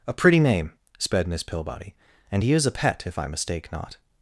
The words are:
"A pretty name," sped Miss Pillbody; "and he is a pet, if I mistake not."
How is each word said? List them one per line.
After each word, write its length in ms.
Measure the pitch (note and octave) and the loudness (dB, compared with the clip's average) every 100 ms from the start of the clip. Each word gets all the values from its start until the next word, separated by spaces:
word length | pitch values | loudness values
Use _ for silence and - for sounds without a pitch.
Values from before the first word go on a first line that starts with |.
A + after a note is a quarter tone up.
| - | -8
"A 60 | |
pretty 260 | A#2+ F3+ E3+ | 4 6 6
name," 340 | D3 F#2 D#2+ _ _ _ | 6 2 -2 _ _ _
sped 300 | - G2 F2 | -2 0 0
Miss 160 | E2+ | -4
Pillbody; 500 | - E2 D#2 A#2+ G2+ _ _ _ _ | -6 -8 -8 -12 -16 _ _ _ _
"and 100 | G2+ | 0
he 140 | A#2 | 2
is 120 | D#3+ C#3 | 2 2
a 60 | |
pet, 340 | - A2 - F#2 | 0 -2 -2 -8
if 120 | - | -6
I 80 | C#2+ | -6
mistake 460 | D2+ - E2+ - | -6 -6 -6 -8
not." 240 | D#2+ D#2 - _ _ | -12 -12 -16 _ _